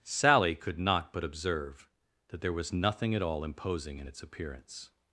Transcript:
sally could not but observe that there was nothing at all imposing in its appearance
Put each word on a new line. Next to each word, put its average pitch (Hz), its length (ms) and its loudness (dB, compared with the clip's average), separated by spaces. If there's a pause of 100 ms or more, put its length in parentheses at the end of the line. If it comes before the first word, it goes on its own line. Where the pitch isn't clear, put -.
sally 113 520 6
could 80 240 -6
not 90 340 2
but 85 100 -2
observe 78 640 -4 (420)
that - 120 -10
there 90 120 -2
was 82 200 -4
nothing 107 400 2
at 107 80 0
all 80 220 -2
imposing 76 560 -6
in 69 80 -12
its - 180 -14
appearance - 680 -12 (220)